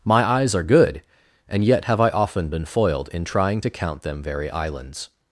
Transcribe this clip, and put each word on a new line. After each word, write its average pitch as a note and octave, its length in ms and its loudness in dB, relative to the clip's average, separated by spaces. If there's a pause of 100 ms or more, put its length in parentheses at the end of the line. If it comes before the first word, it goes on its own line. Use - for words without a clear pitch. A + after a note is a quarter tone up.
"My A2+ 200 4
eyes B2 320 0
are F2 80 0
good, C3 400 4 (460)
and G2+ 140 0
yet A#2 220 4
have A2 160 0
I A2+ 100 6
often F#2+ 380 -2
been D#2+ 160 -4
foiled D#2+ 460 0
in E2+ 160 -4
trying G2+ 340 0
to A#2+ 100 -4
count D#2 320 -8
them D2 200 -6
very D2 260 -6
islands." C#2+ 640 -8 (220)